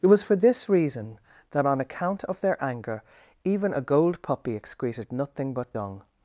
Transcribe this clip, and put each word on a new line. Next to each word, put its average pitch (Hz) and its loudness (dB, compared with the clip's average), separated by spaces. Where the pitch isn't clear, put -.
It 180 4
was 202 8
for 208 2
this 226 4
reason 131 0
that, 143 0
on 139 2
account 180 -4
of - -6
their 190 0
anger, 117 -6
even 196 0
a 143 -2
gold 160 2
puppy 123 -4
excreted 117 -8
nothing 135 -6
but 123 -8
dung. 98 -8